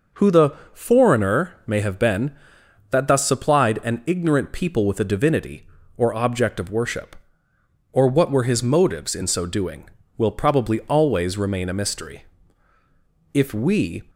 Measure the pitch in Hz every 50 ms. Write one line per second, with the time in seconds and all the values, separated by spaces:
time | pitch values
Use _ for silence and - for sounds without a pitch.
0 | _ _ _ - 202 202 170 165 156 139 - - - - - - - - 233 254
1 | 262 214 143 110 98 95 104 135 180 180 - _ _ - 107 104 101 104 92 -
2 | 117 117 101 95 123 147 - - - - _ _ _ _ _ _ _ _ - 131
3 | 139 143 139 135 - - 135 120 - - 147 143 131 110 110 110 - 117 117 117
4 | - - 185 180 170 160 147 139 107 - - - 156 175 - 117 104 101 98 -
5 | 110 95 104 95 131 160 156 101 - 65 73 - - - - - - - - -
6 | 117 117 104 110 120 123 120 120 120 104 - - 92 92 101 113 120 - - -
7 | - _ - - _ _ _ _ _ _ _ _ _ _ _ _ _ _ - 127
8 | 135 131 127 165 175 139 135 131 117 127 123 110 117 120 139 170 190 - - 76
9 | 73 - - 90 95 87 - - 87 87 90 107 92 82 73 71 - - - _
10 | _ _ _ - 117 104 - - - 147 143 139 113 110 110 113 - - 143 151
11 | 156 147 113 87 87 92 90 101 101 98 101 92 90 90 92 101 101 - - -
12 | 82 76 73 - - - _ _ _ _ _ _ _ _ _ _ _ _ _ _
13 | _ _ _ _ _ _ - 139 135 - - 107 117 170 214 196 113 85 87 98
14 | - _ _